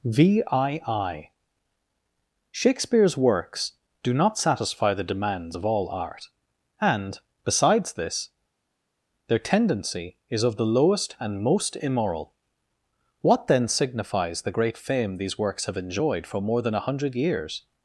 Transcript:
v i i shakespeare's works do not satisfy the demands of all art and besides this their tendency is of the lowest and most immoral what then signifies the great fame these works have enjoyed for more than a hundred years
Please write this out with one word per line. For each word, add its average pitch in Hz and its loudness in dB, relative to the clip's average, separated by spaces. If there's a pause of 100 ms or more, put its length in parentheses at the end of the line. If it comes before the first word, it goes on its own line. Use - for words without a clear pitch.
v 160 6 (100)
i 139 -2
i 92 -4 (1200)
shakespeare's 233 2
works 113 0 (280)
do 123 -2
not 185 0
satisfy 110 0
the 98 -6
demands 92 -6
of 90 -8
all 107 0
art 87 -8 (520)
and 104 -2 (240)
besides 175 2
this - -6 (1000)
their 113 2
tendency 113 -2 (120)
is 110 0
of 117 0
the 117 0
lowest 139 2
and 104 -6
most 143 0
immoral 107 -2 (880)
what 233 4
then 123 4
signifies 104 -2
the 104 -4
great 113 0
fame 113 -2
these 95 -4
works 101 -2
have 92 -4
enjoyed 92 0
for 98 -4
more 117 2
than 113 0
a 104 -2
hundred 135 -2
years 120 -2 (220)